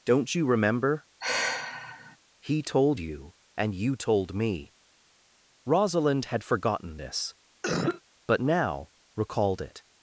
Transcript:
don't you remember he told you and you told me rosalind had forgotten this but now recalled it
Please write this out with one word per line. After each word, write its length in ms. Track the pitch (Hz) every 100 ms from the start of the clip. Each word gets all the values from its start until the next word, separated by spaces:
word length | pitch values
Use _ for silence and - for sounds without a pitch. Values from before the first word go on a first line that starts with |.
don't 300 | - 127 120
you 140 | 175 139
remember 580 | 117 104 120 131 151 _ _ - - - - - - - - - - _ _
he 220 | - 151
told 380 | 143 135 143 127
you 340 | 82 76 73 _ _ -
and 160 | 107
you 240 | 92 117 135
told 380 | - 104 90
me 400 | 95 113 87 71 _ _ _ _ _ _ _ _ _
rosalind 600 | - 170 208 170 147 139
had 180 | 120 113
forgotten 540 | - 98 113 104 85 76
this 380 | 67 - - - _ _ - 147 226 - _ _ -
but 120 | 110
now 520 | 131 170 120 69 73 _ _
recalled 480 | - 107 - 101 92
it 200 | 73 - _ _